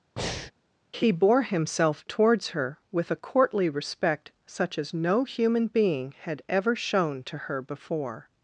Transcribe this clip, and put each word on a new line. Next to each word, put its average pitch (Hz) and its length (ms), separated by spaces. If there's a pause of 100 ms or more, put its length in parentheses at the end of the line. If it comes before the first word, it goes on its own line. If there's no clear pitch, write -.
(960)
He 226 140
bore 196 320
himself 160 640
towards 220 440
her 135 280 (140)
with 170 180
a 165 60
courtly 208 520
respect 147 640 (160)
such - 320
as 147 140
no 180 320
human 233 420
being 151 540
had 156 280
ever 196 280
shown 151 480
to - 120
her 139 240
before. 135 680 (140)